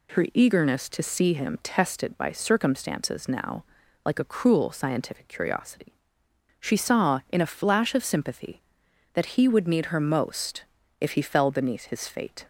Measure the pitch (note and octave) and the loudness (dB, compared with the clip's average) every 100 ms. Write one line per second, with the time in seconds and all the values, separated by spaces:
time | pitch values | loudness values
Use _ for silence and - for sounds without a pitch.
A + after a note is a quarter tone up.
0 | _ - E3+ - B3 G3 D3+ C3 - - | _ 0 2 4 6 6 2 0 -4 -6
1 | - - F3+ D#3 C#3 - - - F3+ - | -6 0 2 2 -4 -6 -2 0 0 -2
2 | - - - - - A3 C#3+ C3+ - C#2+ | -8 -4 -6 -4 0 2 2 0 -4 -6
3 | - - - B2+ - - - _ _ _ | -6 -6 -6 -6 -6 -10 -12 _ _ _
4 | D3 D3+ C#3+ - B3 G3 A2+ - C#3 B2 | -4 -4 -6 2 4 4 2 -2 -2 -2
5 | - - _ - - - - - - _ | -6 -14 _ -6 -4 -4 -8 -18 -20 _
6 | _ _ _ _ _ _ - G#3+ - A#3 | _ _ _ _ _ _ 0 0 4 4
7 | E3 C3+ _ F3+ E3 - G3+ G3+ A#3 C4 | 4 2 _ -2 -2 0 0 2 2 -2
8 | - D#3 C#3+ - - - _ _ _ _ | 0 -2 -2 -10 -14 -16 _ _ _ _
9 | _ - E3 - B3+ A3 E3+ E3 D3+ E3 | _ -4 -2 2 4 4 2 0 0 0
10 | D3+ D#3 - - - - - _ _ _ | 2 2 0 -4 -10 -10 -20 _ _ _
11 | D3 - - D3+ C#3 C3+ B2+ G#2+ - A#2 | -2 -2 0 2 2 0 -4 -4 -8 -10
12 | - - - - | -8 -10 -12 -14